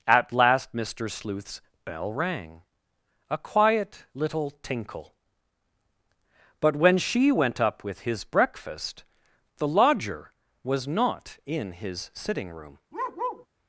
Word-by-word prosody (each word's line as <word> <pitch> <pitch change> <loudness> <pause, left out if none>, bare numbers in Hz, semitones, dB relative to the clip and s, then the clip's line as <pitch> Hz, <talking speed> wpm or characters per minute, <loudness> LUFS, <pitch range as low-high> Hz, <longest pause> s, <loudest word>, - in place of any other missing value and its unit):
At 120 -1 +6
last 125 +1 +5
Mister 115 0 -5
Sleuth's 100 -1 -8 0.2
bell - - -6
rang, 110 - -4 0.7
a 155 - -1
quiet 210 +4 +2
little 155 0 -2
tinkle. 120 -5 -7 1.5
But 155 -1 +4
when 180 +5 +7
she 250 +9 +4
went 135 - +1
up 110 - +1
with 100 -2 -8
his 115 -6 -3
breakfast - - -1 0.5
the 150 - -1
lodger 210 - +3 0.3
was 135 0 -2
not 230 +11 -1
in 145 - -5
his 90 0 -8
sitting 100 - -5
room. 75 -3 -16
130 Hz, 115 wpm, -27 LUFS, 105-165 Hz, 1.5 s, when